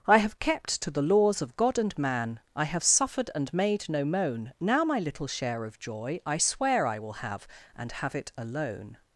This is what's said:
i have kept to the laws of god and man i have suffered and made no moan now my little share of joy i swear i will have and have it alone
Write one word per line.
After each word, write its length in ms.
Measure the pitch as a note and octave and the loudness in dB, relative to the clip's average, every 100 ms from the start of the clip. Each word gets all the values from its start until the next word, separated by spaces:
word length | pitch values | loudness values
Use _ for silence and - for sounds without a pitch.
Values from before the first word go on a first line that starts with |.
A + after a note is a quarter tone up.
| - | 8
i 100 | G#3+ | 8
have 220 | G#3+ - | 8 0
kept 420 | D#4 D#4 - - | 0 0 -2 -4
to 100 | - | -2
the 100 | C#3+ | -2
laws 400 | C#3+ G#3 G#3 G3+ | 4 6 6 2
of 160 | B2+ - | -4 0
god 200 | A#3+ B3 | 2 2
and 200 | G#3+ - | -2 0
man 400 | C#3 B2 A#2 A2+ _ | -2 0 -4 -8 _
i 100 | - | -4
have 180 | D3 E3+ | -2 0
suffered 460 | - - C4 - A#3 | 2 2 2 -2 -4
and 180 | D3+ C#3 | -2 -2
made 360 | F3 G3+ G#3 - | 0 2 0 -2
no 160 | D3+ | -2
moan 480 | C#3+ F#3 E3+ A2+ A2+ - | 0 0 0 -2 -8 -4
now 240 | F3+ C4+ | 0 2
my 140 | E4 C4 | 2 0
little 280 | D#3+ - C#3 | -2 -4 -8
share 380 | - B2+ A#2 | -4 -4 -4
of 140 | A2 - | -6 -10
joy 420 | - G#2+ A#2+ E3 | -10 -8 -6 -6
i 120 | - D#3 | -4 0
swear 500 | - - C4+ B3 C3+ | 0 0 2 2 2
i 120 | G#2+ | -2
will 200 | G#2+ G#2+ | -6 -8
have 280 | A2+ G2+ - - - - | -6 -6 -10 -20 -20 -10
and 140 | A#2+ | -8
have 240 | - C#3 | -4 -4
it 160 | D3 - - | -4 -8 -10
alone 600 | A2+ C3+ C#3 G2+ G#2 G#2+ _ | -8 -4 -4 -6 -12 -16 _